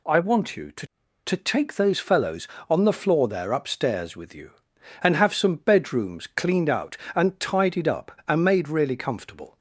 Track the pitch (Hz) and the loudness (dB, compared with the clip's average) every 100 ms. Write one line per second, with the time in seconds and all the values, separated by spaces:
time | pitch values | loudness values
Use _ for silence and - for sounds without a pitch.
0 | - 160 185 233 - - 73 - - _ | 2 2 4 0 0 -10 -12 -14 -18 _
1 | _ _ - 92 - 277 294 - 202 185 | _ _ -6 -4 -2 -2 -2 0 0 0
2 | - 180 92 82 - - - 165 208 - | 2 2 2 -6 -12 -20 -2 2 2 2
3 | 196 165 117 98 92 131 - - 135 98 | 0 2 2 -2 -4 -4 -6 -2 -2 -2
4 | 85 87 82 73 76 _ _ _ - - | -6 -12 -16 -16 -20 _ _ _ -20 -2
5 | 180 156 208 - 196 165 - 202 147 127 | 0 4 2 4 0 0 4 4 4 -4
6 | 98 85 - - 170 180 151 113 80 - | -4 -8 -10 -6 -2 0 2 0 -4 -14
7 | - 180 185 190 - 190 190 180 151 85 | -4 0 0 0 -2 2 2 0 -2 -2
8 | - - - 160 180 190 151 156 143 123 | -8 -10 -2 2 4 2 0 -2 0 -2
9 | - 107 - 80 78 _ | -4 -8 -10 -16 -18 _